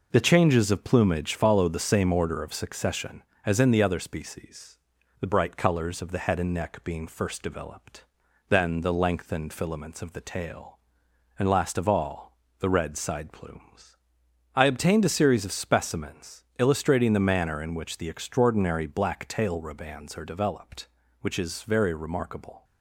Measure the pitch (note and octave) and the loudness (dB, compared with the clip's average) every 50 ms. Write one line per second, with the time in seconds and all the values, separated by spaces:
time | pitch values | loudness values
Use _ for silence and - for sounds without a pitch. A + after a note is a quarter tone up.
0 | _ _ - B2 - - E3+ F3 E3+ D#3+ C3 A#2+ G#2+ F#2+ G2+ - _ - - A#2+ | _ _ 2 2 4 6 6 8 8 8 6 6 4 4 0 -2 _ 4 6 6
1 | G#2+ F#2+ E2+ D#2 C#2+ - - - - A2 G#2+ G2+ F2+ E2+ D#2+ E2 - - A2+ G2+ | 6 6 2 0 -4 -6 -2 0 2 4 4 4 4 2 0 -2 -2 0 2 2
2 | F#2+ F#2 F2 F2 E2+ E2 D#2+ D#2 D2+ D#2 - - F2+ - - - - F#2+ - - | 4 2 2 2 0 -2 -2 -6 -8 -10 -8 -10 -10 -10 -8 -6 -4 -4 -4 -6
3 | - - - - _ _ _ _ _ G#2+ G2+ G2 C3 C3 A#2 G#2+ G2+ F#2+ F2+ - | -10 -10 -14 -18 _ _ _ _ _ 0 2 4 4 6 6 6 4 4 2 -2
4 | - - - D#2+ C#2+ - - - - _ - - - - - _ _ _ _ _ | -6 -8 -10 -12 -10 -12 -16 -18 -20 _ -20 -20 -20 -20 -20 _ _ _ _ _
5 | _ _ _ _ - F#2 G#2 G2 E2+ F2 - - - F#2+ F2 E2+ E2 E2+ F2 - | _ _ _ _ -4 0 2 2 2 0 -4 0 0 0 0 0 -4 -6 -6 -8
6 | F2+ E2 F2+ F2+ - - F2+ E2 F2 F2+ F2 E2+ D#2+ - - - _ F2+ E2+ D#2+ | -8 -8 -8 -4 -2 -2 0 0 0 -2 -2 -2 -4 -6 -10 -10 _ -8 -8 -8
7 | D#2+ - - - F#2 E2 - - - F2+ - D#2+ D#2 D2+ - - _ - - - | -10 -12 -8 -6 -6 -6 -6 -8 -10 -10 -10 -10 -12 -12 -14 -18 _ -20 -20 -20
8 | _ _ _ _ _ _ _ _ _ _ - F#2+ F2 F2 E2 E2+ E2 F2+ F2 F2 | _ _ _ _ _ _ _ _ _ _ 2 2 4 2 -2 0 0 0 2 2
9 | F2+ F2 F2 D#2+ - - F2+ E2 D#2 D#2 - - F#2 E2 D#2+ D2+ D#2 E2 E2 - | 2 0 0 -2 -4 -6 -6 -6 -6 -8 -8 -8 -6 -6 -6 -10 -12 -14 -14 -14
10 | A2 F2+ - - - - - F#2 F2 D#2 D2+ D#2 - - _ _ _ _ _ _ | -14 -12 -12 -14 -16 -10 -10 -8 -8 -8 -12 -14 -16 -20 _ _ _ _ _ _
11 | _ _ _ _ _ _ _ - G2+ F#2+ F#2+ F#2 E2+ - - G#2 E2+ G#2+ G2+ F2 | _ _ _ _ _ _ _ -2 2 2 2 2 0 -2 -4 -2 0 2 2 2
12 | D2+ C#2+ C#2 - - - _ _ _ _ _ _ - F#2+ F#2 F2+ D#2+ D2+ D2+ - | 0 -4 -8 -14 -16 -20 _ _ _ _ _ _ -2 2 2 2 0 0 -6 -8
13 | - - D#2+ D2+ D#2 D#2 - - - - - - - _ _ - - - _ _ | -6 -6 -6 -8 -10 -12 -16 -20 -20 -18 -20 -20 -20 _ _ -20 -20 -20 _ _
14 | _ _ _ _ _ _ _ _ _ _ _ C3 C3 C#3 B2+ - - E3+ G3+ A3 | _ _ _ _ _ _ _ _ _ _ _ 4 4 4 4 2 2 4 4 4
15 | G3+ D#3 - - D#3 C#3 B2+ A2 G2 F#2+ - - - _ A#2 G2+ - - - E2+ | 2 2 2 4 4 6 6 4 2 -4 -6 -8 0 _ 2 2 2 -2 -6 -8
16 | D2 D2 - - - - - - _ _ _ - B2 C3 C#3 - - - C#3 B2 | -8 -10 -14 -20 -20 -20 -20 -20 _ _ _ 0 2 2 2 2 2 2 4 4
17 | A#2+ A2+ G#2+ G2+ G2 F#2+ F#2+ F2+ E2+ D#2+ D#2 D2+ D#2 D#2+ E2 E2 D#2 - - - | 4 4 4 4 4 4 2 2 0 -2 -4 -6 -6 -6 -6 -8 -8 -10 -10 -10
18 | F2 D#2+ D#2+ - - - - C3 B2 A#2+ A2+ G#2 F#2+ F2 E2 E2 D#2+ D2+ - G2+ | -10 -10 -10 -10 -14 -6 0 2 2 4 4 2 2 2 0 -2 -4 -4 -2 -2
19 | G2 F#2 E2+ _ - _ - - - F2 E2+ E2 D#2 D#2 D2 D2 D#2+ D2+ D2 D2 | -2 -2 -4 _ -10 _ -4 -4 -2 -2 -2 -6 -8 -10 -12 -12 -14 -14 -14 -16
20 | D2 - - F2 D#2+ D2+ E2 F2+ G#2 G2+ E2+ - - _ - - - _ _ _ | -16 -16 -14 -14 -12 -12 -4 -2 -2 -2 -2 -6 -16 _ -18 -18 -18 _ _ _
21 | _ _ _ _ - G2+ - - F2+ E2 - - - G#2+ G#2+ A2 G#2+ F2+ D#2+ D#2 | _ _ _ _ -6 -6 -4 -4 -6 -6 -8 -12 -4 -2 0 2 2 0 -2 -4
22 | D#2+ D#2 F2 F2 D#2+ - - - - - - - _ _ _ _ | -6 -6 -6 -6 -8 -8 -12 -16 -14 -16 -20 -20 _ _ _ _